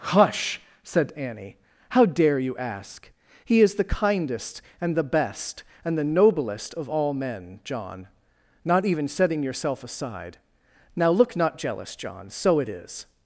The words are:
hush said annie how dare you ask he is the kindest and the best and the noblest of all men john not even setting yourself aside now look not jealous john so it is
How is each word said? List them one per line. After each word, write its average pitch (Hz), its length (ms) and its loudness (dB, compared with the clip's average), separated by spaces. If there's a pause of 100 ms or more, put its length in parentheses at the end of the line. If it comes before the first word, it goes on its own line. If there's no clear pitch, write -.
hush - 540 2 (240)
said 151 320 0
annie 110 420 -10 (320)
how 247 180 6
dare 151 320 4
you 131 180 -4
ask 107 540 -10 (340)
he 226 160 6
is 202 140 6
the 202 80 0
kindest 180 800 -2 (180)
and 170 160 0
the 165 60 0
best 131 600 -2 (220)
and 165 100 0
the 156 80 0
noblest 156 720 2
of 143 160 -8
all 147 240 0
men 110 500 -8
john 95 440 -10 (580)
not 175 180 4
even 160 240 2
setting 160 360 0
yourself 135 400 -4
aside 101 560 -10 (560)
now 170 160 2
look 208 240 4
not 170 240 -2
jealous - 360 -8
john 95 360 -12
so 170 280 2
it 127 80 -2
is 90 380 -12 (200)